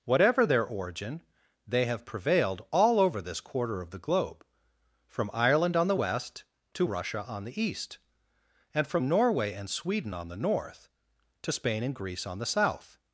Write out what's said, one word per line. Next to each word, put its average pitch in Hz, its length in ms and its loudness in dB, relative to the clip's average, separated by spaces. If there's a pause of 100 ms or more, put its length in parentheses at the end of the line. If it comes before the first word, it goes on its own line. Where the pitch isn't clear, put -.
Whatever 202 400 6
their 127 200 4
origin, 101 560 -6 (460)
they 123 180 2
have 117 200 -4
prevailed 101 680 0
all 214 280 4
over 160 220 2
this 85 180 -6
quarter 117 420 -4
of 87 100 -10
the 95 80 -10
globe, 147 460 -4 (640)
from 104 260 -2
Ireland 147 420 2
on 170 120 2
the 196 80 2
west 117 520 -2 (300)
to 180 120 2
Russia 104 420 -4
on 104 180 -6
the 143 160 -8
east, - 380 -4 (760)
and 151 120 2
from 131 220 0
Norway 165 440 2
and 98 180 -8
Sweden 165 440 -2
on 85 160 -6
the 87 80 -8
north 135 520 -2 (540)
to - 100 -4
Spain 110 300 -2
and 131 120 -2
Greece 95 320 -6
on 92 120 -6
the 113 80 -6
south. - 520 -2 (140)